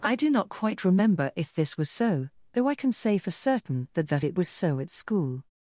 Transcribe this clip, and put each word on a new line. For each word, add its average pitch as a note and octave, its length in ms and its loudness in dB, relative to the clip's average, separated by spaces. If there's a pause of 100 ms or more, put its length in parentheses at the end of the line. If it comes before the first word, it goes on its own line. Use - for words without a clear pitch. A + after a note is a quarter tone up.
I A3+ 120 2
do D4+ 160 2
not A#3+ 200 2
quite - 360 -4
remember F#3 500 4
if - 180 -6
this D3+ 240 -2
was D#3 140 -2
so, D#3 380 0 (240)
though B3 160 0
I C#4+ 60 0
can C4+ 180 0
say G#3 240 2
for F#3+ 140 -2
certain D#3+ 640 -2
that D#3 160 -2
that C#3+ 160 0
it D3+ 120 -2
was F3+ 120 0
so D3 320 0
at D3+ 100 -8
school. C3+ 540 -2 (180)